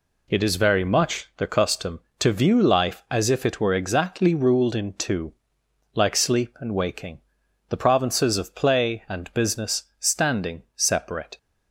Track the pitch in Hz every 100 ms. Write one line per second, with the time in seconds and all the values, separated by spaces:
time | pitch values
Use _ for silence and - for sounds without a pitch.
0 | _ _ _ 104 104 90 104 95 92 123
1 | 170 - - - 98 - 104 - 90 82
2 | _ _ 127 101 143 247 165 90 90 -
3 | _ 120 110 131 123 - 104 95 92 123
4 | 185 - 180 165 127 127 123 113 101 98
5 | - 92 80 _ _ _ _ _ _ -
6 | 101 - - 120 120 _ 120 98 90 -
7 | 90 73 _ _ _ _ _ - 131 131
8 | 127 - 127 98 87 - 139 131 117 113
9 | - 92 87 - 110 110 107 - _ _
10 | - - 156 117 87 82 _ - - 92
11 | - 85 76 - _ _ _